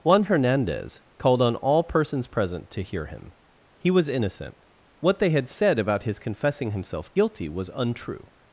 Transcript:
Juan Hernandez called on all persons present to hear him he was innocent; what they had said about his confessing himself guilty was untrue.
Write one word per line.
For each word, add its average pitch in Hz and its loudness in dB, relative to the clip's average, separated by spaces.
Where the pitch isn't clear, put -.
Juan 190 6
Hernandez 127 0
called 127 4
on 117 2
all 151 2
persons 147 0
present 90 -4
to 104 -8
hear 87 -6
him 50 -14
he 175 0
was 175 4
innocent; 104 -4
what 190 2
they 185 2
had 139 0
said 190 2
about 101 0
his 104 -4
confessing 120 -4
himself 90 -6
guilty 196 -2
was 92 -6
untrue. - -6